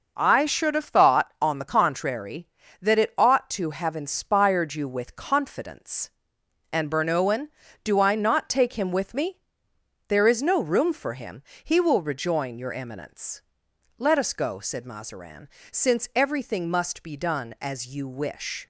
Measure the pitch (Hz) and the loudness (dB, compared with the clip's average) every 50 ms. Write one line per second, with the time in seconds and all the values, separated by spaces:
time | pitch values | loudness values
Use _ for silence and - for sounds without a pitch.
0 | _ _ _ - 147 180 214 262 302 294 - - 330 302 285 302 294 - - 202 | _ _ _ 0 4 4 4 4 4 0 -2 0 -2 0 0 -2 -4 2 6 8
1 | 165 139 127 143 - _ _ _ 151 156 147 139 - - - 233 185 156 135 - | 8 8 8 6 2 _ _ _ 0 0 0 -2 -6 0 2 4 4 4 0 -2
2 | - 143 127 110 101 101 117 170 175 _ _ _ _ - - _ 180 208 220 214 | -4 -4 -4 -4 -6 -8 -10 -10 -12 _ _ _ _ -20 -20 _ 0 2 4 4
3 | 220 - _ - 220 240 262 - - _ - - 180 156 143 143 170 165 156 156 | 2 0 _ 4 6 6 6 4 2 _ -6 -4 -4 -6 -4 -4 -4 -4 -4 -4
4 | 143 143 - - - _ 208 202 202 202 190 180 165 147 143 151 143 135 127 127 | -8 -6 -8 -8 -2 _ 4 4 6 4 4 2 0 -2 -4 -6 -6 -4 -4 -6
5 | 120 - _ - - - 269 285 277 - - - - 87 73 - _ - - - | -6 -6 _ -16 -4 0 0 0 0 -2 -10 -12 -10 -10 -14 -16 _ -14 -12 -12
6 | - - _ _ _ _ _ _ _ _ _ _ _ _ - 160 156 147 156 156 | -12 -12 _ _ _ _ _ _ _ _ _ _ _ _ -4 -4 -2 0 -2 0
7 | 156 165 165 175 185 196 208 240 294 302 _ _ _ - - _ _ 214 202 196 | 0 2 2 2 2 2 0 -2 -4 -10 _ _ _ -20 -20 _ _ 0 2 4
8 | 196 196 208 220 208 214 262 320 - _ - 269 247 240 - 220 196 185 180 185 | 4 4 2 2 2 2 0 0 -2 _ 0 2 2 2 0 -4 -4 -2 -2 -2
9 | 196 - - 262 320 381 370 _ _ _ _ _ _ _ _ _ _ _ _ _ | -4 -2 -4 -4 -4 -4 -6 _ _ _ _ _ _ _ _ _ _ _ _ _
10 | _ _ 208 202 208 226 240 220 262 330 392 330 185 147 165 220 311 359 311 - | _ _ 2 4 4 4 4 2 0 0 0 0 0 2 0 2 2 0 -2 -4
11 | - 123 120 131 120 92 87 - _ _ - - _ - 320 349 349 339 277 196 | -6 -8 -8 -8 -12 -14 -14 -16 _ _ -20 -20 _ 0 2 2 4 4 2 2
12 | 156 151 135 131 - 180 170 156 135 127 117 117 127 127 85 127 131 117 110 92 | 2 -2 -6 -4 -2 -2 -2 -2 -2 -4 -8 -8 -8 -8 -8 -8 -8 -10 -10 -12
13 | 78 - _ - - - - - _ _ _ _ _ _ _ _ _ _ _ _ | -14 -16 _ -14 -12 -12 -12 -14 _ _ _ _ _ _ _ _ _ _ _ _
14 | 233 294 320 294 247 - - - 147 120 98 98 - - - 127 120 127 110 107 | 0 2 2 2 0 -2 -4 -4 -4 -4 -4 -6 -8 -8 -8 -8 -10 -10 -14 -12
15 | 110 - 110 92 87 82 76 76 151 - _ - - - - - - 254 240 233 | -12 -12 -14 -14 -16 -16 -16 -18 -20 -20 _ -20 -20 -12 -8 -2 0 0 0 0
16 | - - _ 240 277 277 294 285 - - 226 185 170 170 175 180 175 - - - | -2 -4 _ 0 0 0 -2 -6 -4 -4 -4 -4 -2 -2 -2 -2 -2 -4 -8 -12
17 | _ 165 151 139 170 175 160 143 123 113 117 _ - 139 139 127 120 123 135 143 | _ -12 -10 -6 -4 -2 -2 -4 -6 -8 -12 _ -8 -8 -8 -8 -10 -10 -8 -8
18 | 139 131 127 135 147 139 - - - - - - - | -8 -8 -6 -6 -6 -6 -6 -8 -10 -10 -10 -10 -10